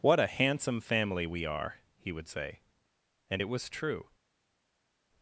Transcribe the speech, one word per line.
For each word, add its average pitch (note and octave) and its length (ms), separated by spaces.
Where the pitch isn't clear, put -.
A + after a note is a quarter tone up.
"What D#3 180
a A2+ 60
handsome C3 560
family G2+ 460
we E2 180
are!" D2+ 300
he - 160
would D#2 160
say. D2 340
And A#2+ 140
it G2+ 80
was A#2+ 200
true. C#3+ 400